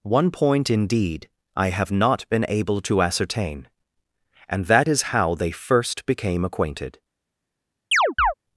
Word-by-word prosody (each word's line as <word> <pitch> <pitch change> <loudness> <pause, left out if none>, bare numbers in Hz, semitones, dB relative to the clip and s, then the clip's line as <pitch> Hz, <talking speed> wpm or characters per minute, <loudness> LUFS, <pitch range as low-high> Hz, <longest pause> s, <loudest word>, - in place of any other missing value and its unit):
One 130 - +2
point 140 -5 +1
indeed 105 -6 -1 0.3
I 95 0 +1
have 95 +2 -3
not 100 +4 +2
been 115 0 +1
able 105 -1 -1
to 95 -1 +1
ascertain 75 -5 -3 0.8
and 95 +1 -3
that 115 - +5
is 150 -4 +1
how 85 -8 +2
they 85 -1 -3
first 120 +6 -1
became 95 -9 -2
acquainted. 80 -5 -5
105 Hz, 125 wpm, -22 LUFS, 90-120 Hz, 0.8 s, that